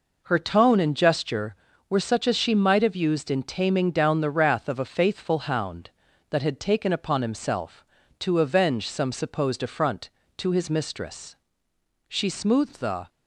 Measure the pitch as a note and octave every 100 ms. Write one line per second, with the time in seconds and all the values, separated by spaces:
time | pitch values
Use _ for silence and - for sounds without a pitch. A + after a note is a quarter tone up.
0 | _ _ - E3+ - G3+ B3 G#3+ D#3 C#3
1 | E3 D#3 - G#2+ G#2+ - _ _ _ G3
2 | - A#3+ B3 G#3+ - G#3+ G3 G3+ A3+ F#3
3 | D#3+ D3+ - C3+ B2+ - F#3 F#3+ F3+ D#3
4 | D#3 D#3 D3+ D3+ D3+ B2 - B2+ B2+ -
5 | F#3 G3+ - D#3+ - B2+ F#2+ E2+ E2+ _
6 | _ _ _ D3+ D3+ C#3+ - A3 F#3+ E3+
7 | - C#3 A#2+ G#2+ - G2+ D#2+ - _ _
8 | _ _ - E3+ D3 F#3 F3+ A#2+ - -
9 | C3+ - D#3 - C#3 B2 B2+ - D3+ A2
10 | - _ _ - F#3 F3+ E3 D#3 D3 -
11 | E2 - - _ _ _ _ _ _ _
12 | _ - G3 - G3+ B3+ D4 - A2+ F#2
13 | F2 _